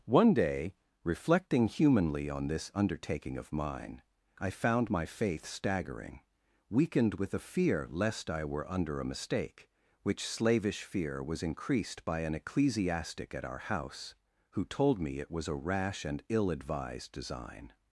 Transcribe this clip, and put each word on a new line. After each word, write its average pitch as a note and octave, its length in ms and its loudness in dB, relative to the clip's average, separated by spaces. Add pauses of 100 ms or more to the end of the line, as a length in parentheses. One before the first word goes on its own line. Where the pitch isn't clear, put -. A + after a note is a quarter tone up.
One F#3 260 8
day D#2+ 400 2 (300)
reflecting B2+ 640 4
humanly F2 600 4
on C#2 200 -2
this D#2 260 -4
undertaking D#2 640 -2
of A#1+ 160 -8
mine, B1+ 480 -4 (380)
I G2 100 -2
found A#2 400 0
my F2 160 2
faith F2+ 400 -2
staggering, C2+ 760 -4 (500)
weakened B2 420 4
with F#2+ 220 -2
a F#2+ 40 -2
fear G#2+ 520 0
lest G2+ 360 -2
I D#2+ 160 -2
were D2 260 -4
under D#2+ 300 0
a C2 60 -4
mistake, - 640 -6 (320)
which - 260 -2
slavish A2+ 580 2
fear D2 360 -4
was D#2 220 -4
increased F2 600 -2
by E2 180 -2
an D#2+ 120 -2
ecclesiastic F2+ 1000 -2
at C2 100 -6
our C2 140 -8
house, - 560 -6 (380)
who F#2+ 120 -2
told C#3 360 2
me C#2 200 -2
it C#2+ 120 -8
was E2 180 -4
a D2 100 -2
rash F#2+ 460 -2
and D2 240 -4
ill G#2+ 200 2
advised C2+ 600 -6
design. A#1+ 640 -12 (200)